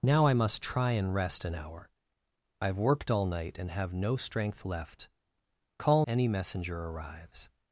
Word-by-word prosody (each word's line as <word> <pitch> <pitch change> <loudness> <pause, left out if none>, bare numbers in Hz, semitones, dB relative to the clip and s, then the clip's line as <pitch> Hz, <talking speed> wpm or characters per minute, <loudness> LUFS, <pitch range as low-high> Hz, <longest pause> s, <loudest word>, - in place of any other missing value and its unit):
Now 150 +4 +6
I 140 - +6
must 115 -3 +3
try 125 -1 +1
and 95 -5 0
rest 95 -2 0
an 85 - -4
hour; 80 +1 -11 0.7
I've 95 -1 -1
worked 130 +5 +2
all 100 -4 +2
night 85 -1 -5
and 90 -2 -6
have 95 0 -5
no 105 +8 -1
strength 105 -6 -2
left. 85 -3 -8 0.7
Call 150 +1 +5
any 120 +1 +2
messenger 90 -4 -2
arrives." 80 0 -10
95 Hz, 165 wpm, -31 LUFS, 85-120 Hz, 0.7 s, Now